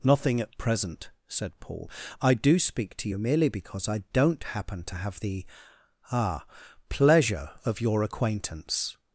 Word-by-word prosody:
"Nothing 135 -3 +4
at 110 - -9
present," 105 -9 -2 0.2
said - - -5
Paul. - - -11 0.3
"I 130 - +6
do 140 +9 +5
speak 120 - -1
to 105 - -4
you 100 -1 -3
merely 145 +8 +3
because 95 -3 -6
I 105 -2 -3
don't 145 +3 +3
happen 100 -4 -7
to 90 - -9
have 90 -1 -7
the 95 -2 -5 0.7
ah 105 - -1 0.4
pleasure 135 - +5
of 115 -1 -2
your 110 -2 +2
acquaintance." 105 -8 -2
110 Hz, 150 wpm, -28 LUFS, 95-130 Hz, 0.7 s, I